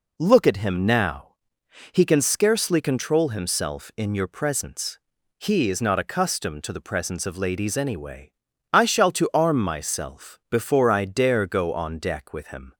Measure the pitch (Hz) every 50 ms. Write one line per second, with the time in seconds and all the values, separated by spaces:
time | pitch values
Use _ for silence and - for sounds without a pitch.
0 | _ _ _ _ 156 190 254 233 - 147 101 92 107 101 90 90 95 104 117 117
1 | 101 82 71 69 - _ _ _ _ _ _ _ _ _ _ - - - _ 185
2 | 175 - 160 147 135 - - - 208 208 226 214 - - 180 160 - 151 131 117
3 | - - 151 160 165 139 110 101 90 82 - - 87 73 73 71 - - _ -
4 | 110 101 104 98 95 90 - - 151 147 139 - - 73 - - - - - _
5 | _ _ _ _ _ _ _ _ - - 214 185 131 98 92 - 120 107 95 90
6 | 87 - - 185 185 180 - - - 92 76 76 - - 90 80 _ - 104 90
7 | 85 - 92 85 - 98 80 92 95 92 92 92 104 107 104 139 139 139 107 78
8 | 73 71 65 67 71 _ _ _ _ _ _ _ _ _ - 190 233 226 - -
9 | 202 180 170 - 170 - - 151 160 165 151 127 104 87 80 76 71 - - -
10 | 78 69 67 - - - - _ _ _ - 117 - - 147 135 127 117 107 101
11 | 101 95 95 131 127 131 123 113 101 87 - 95 87 85 - 82 82 80 82 80
12 | 78 92 80 76 _ - - 78 - - - 69 65 64 _